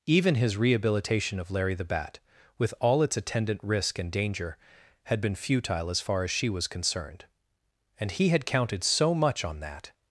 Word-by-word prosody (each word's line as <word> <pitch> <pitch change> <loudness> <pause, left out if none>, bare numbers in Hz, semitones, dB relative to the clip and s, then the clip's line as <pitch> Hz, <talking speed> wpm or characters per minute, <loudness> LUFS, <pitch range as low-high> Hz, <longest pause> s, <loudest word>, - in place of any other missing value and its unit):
Even 175 +2 +5
his 115 -4 +1
rehabilitation 110 -3 +1
of 90 +2 -9
Larry 95 -1 -1
the 95 - -6
Bat, - - -5 0.4
with - - 0
all 125 +6 +4
its 145 - +1
attendant 110 -1 -2
risk 105 -1 0
and 85 -2 -5
danger, 100 -4 -3 0.5
had 115 -2 -1
been 105 -2 -1
futile 105 -8 -1
as 90 - +1
far 95 -3 -1
as 90 - -3
she 120 - +1
was 90 -4 -2
concerned. 90 -1 -3 0.7
And 105 -2 -4
he 190 0 +2
had 165 -6 +2
counted 120 -9 0
so 160 +2 +5
much 150 -5 +1
on 80 -3 -8
that! 75 -1 -12
105 Hz, 185 wpm, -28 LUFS, 95-125 Hz, 0.7 s, Even